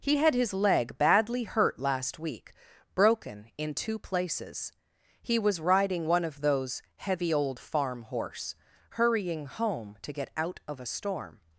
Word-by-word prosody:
"He 290 +1 +3
had 315 +2 +6
his 245 -3 +2
leg 190 - +2
badly 225 - +5
hurt 220 -1 +2
last 130 -1 -1
week, 160 0 -7 0.4
broken 185 - +3
in 150 0 -4
two 220 +8 -2
places. 180 -4 -3 0.5
He 235 -1 +1
was 205 -5 +2
riding 185 0 +3
one 175 +1 +3
of 145 -3 -7
those 135 -4 +1
heavy 180 -3 -1
old 140 -4 +1
farm 130 -5 -2
horse, 110 - -5 0.4
hurrying 205 -10 +1
home 135 - -4
to 145 - -7
get 140 -2 -5
out 165 +3 -2
of 145 -3 -7
a 125 - -10
storm. 190 - -5
170 Hz, 155 wpm, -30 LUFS, 140-210 Hz, 0.5 s, had